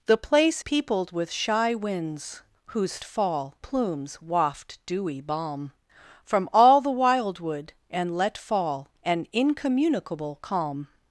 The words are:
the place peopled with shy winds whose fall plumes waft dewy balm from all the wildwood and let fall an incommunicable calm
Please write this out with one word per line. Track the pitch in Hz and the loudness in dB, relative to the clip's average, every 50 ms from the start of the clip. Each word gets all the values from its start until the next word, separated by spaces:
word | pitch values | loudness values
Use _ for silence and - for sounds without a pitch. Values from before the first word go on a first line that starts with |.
| _ | _
the | - 220 | 2 2
place | 220 - - 294 294 311 320 311 - | 2 2 2 4 4 4 4 0 -2
peopled | - - 294 294 285 - 226 185 180 - | -6 -2 -2 -2 0 0 -2 -2 -2 -2
with | 175 170 170 170 | -4 -6 -4 -4
shy | - - - - 214 220 226 233 233 | -6 -6 -2 -2 0 0 0 0 -2
winds | 220 202 208 196 180 165 156 151 147 - - - - - _ _ _ _ | -2 -4 -4 -4 -2 -4 -6 -6 -8 -12 -14 -16 -18 -20 _ _ _ _
whose | - - 226 190 180 - - - | -8 -4 -2 -2 -2 -4 -10 -16
fall | - - 226 208 180 165 143 139 139 - _ | -8 -2 -2 -2 0 0 -4 -6 -8 -12 _
plumes | - - 269 262 240 196 160 143 139 139 - - | -12 -4 -2 -2 0 -2 -2 -6 -8 -10 -12 -16
waft | 165 165 170 175 160 147 135 - - - - _ _ | -8 -2 0 2 2 0 -2 -6 -18 -20 -20 _ _
dewy | - 175 196 202 170 143 135 | -6 -4 -4 -4 -4 -6 -6
balm | 143 151 151 156 165 156 143 139 143 139 _ _ _ _ _ - - - - - _ | -6 -6 -6 -4 -4 -6 -6 -8 -10 -12 _ _ _ _ _ -20 -20 -20 -20 -20 _
from | - - 196 185 - | 0 0 0 0 4
all | - 214 233 254 269 285 | 6 8 10 10 10 8
the | 254 285 | 4 0
wildwood | 262 247 254 254 254 254 220 202 180 175 170 160 151 147 151 - _ _ _ _ | 0 2 2 4 4 2 0 -4 -6 -6 -6 -6 -6 -6 -8 -14 _ _ _ _
and | - 180 180 175 170 | -4 -4 -2 -2 0
let | 175 185 214 - | 0 -2 -2 -2
fall | - - - 220 196 180 160 143 135 139 _ _ _ _ | -8 -6 -2 0 0 0 0 -4 -4 -8 _ _ _ _
an | - 175 170 - _ - | -2 -2 -2 -2 _ 0
incommunicable | 226 262 294 294 - - 269 254 262 302 339 285 196 - - 170 151 151 147 147 _ | 2 2 2 2 0 0 0 2 2 2 2 2 0 -2 -6 -8 -6 -6 -8 -8 _
calm | - - 202 180 156 147 139 143 147 _ _ _ _ _ | -8 -4 -2 -2 -2 -2 -4 -6 -8 _ _ _ _ _